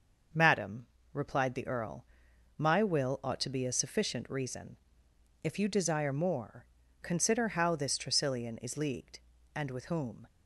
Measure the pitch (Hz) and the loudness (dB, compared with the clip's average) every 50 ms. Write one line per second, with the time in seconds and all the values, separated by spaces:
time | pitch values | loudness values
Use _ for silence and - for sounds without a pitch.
0 | _ _ _ _ _ _ - 156 165 156 135 110 104 95 101 127 120 _ _ _ | _ _ _ _ _ _ 2 6 8 8 8 6 2 -6 -8 -10 -12 _ _ _
1 | _ _ - 143 139 - - 143 131 131 123 - - - 127 120 110 101 69 117 | _ _ -6 -6 -6 0 2 2 2 2 0 -4 -4 -2 -2 -2 -2 -4 -8 -12
2 | - _ - - - - - - - _ _ - 147 156 160 196 220 202 170 147 | -16 _ -20 -20 -20 -20 -20 -20 -20 _ _ 0 2 2 4 4 4 4 2 2
3 | 131 127 139 - - 131 - - - 135 131 131 127 127 123 - - - - 214 | 2 2 -2 -2 -2 -4 -4 -2 -4 -4 -2 -2 -2 0 0 -2 -2 0 0 0
4 | 208 - - 123 - - 135 135 131 120 - 92 92 95 123 _ _ _ _ - | 0 0 -2 -6 -6 -4 -4 -4 -4 -4 -6 -10 -10 -14 -16 _ _ _ _ -20
5 | _ _ _ _ _ _ _ _ - 156 - - 202 208 - 208 175 175 160 151 | _ _ _ _ _ _ _ _ -6 -4 -2 0 -2 2 2 2 2 2 2 2
6 | 151 143 135 143 170 190 170 127 107 - - 123 - _ _ _ _ _ _ _ | 2 0 0 0 2 0 0 0 -4 -8 -14 -20 -20 _ _ _ _ _ _ _
7 | - - 175 165 - - 226 240 233 208 - 175 170 170 170 147 143 127 - - | -4 -2 0 2 4 2 4 2 2 0 2 2 2 2 2 0 0 -2 -2 -2
8 | - - - - 156 143 131 120 117 117 113 - - 127 - 143 151 147 120 78 | -2 0 0 2 2 2 0 -2 -4 -6 -8 -8 -8 -6 -4 -2 -2 -2 -2 -4
9 | - - - - - - _ _ - _ _ 156 147 127 123 127 - - 170 165 | -8 -14 -20 -20 -20 -20 _ _ -20 _ _ -6 -4 -4 -4 -8 -4 -4 -2 -2
10 | 139 117 101 - 113 - _ _ _ | -2 -4 -8 -12 -18 -20 _ _ _